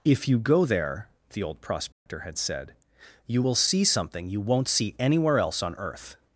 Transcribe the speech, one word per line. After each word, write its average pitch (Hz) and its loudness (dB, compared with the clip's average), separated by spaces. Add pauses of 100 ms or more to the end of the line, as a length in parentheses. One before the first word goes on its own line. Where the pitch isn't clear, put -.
"If 131 4
you 127 4
go 147 4
there," 87 -2 (240)
the 104 -4
old 80 -6
prospector - -8
had 82 -12
said, 69 -6 (540)
"you 123 0
will 127 2
see - 2
something 90 -2
you 101 -2
won't 123 0
see - -2
anywhere 147 2
else 80 -2
on 87 -4
earth.' 78 -12 (160)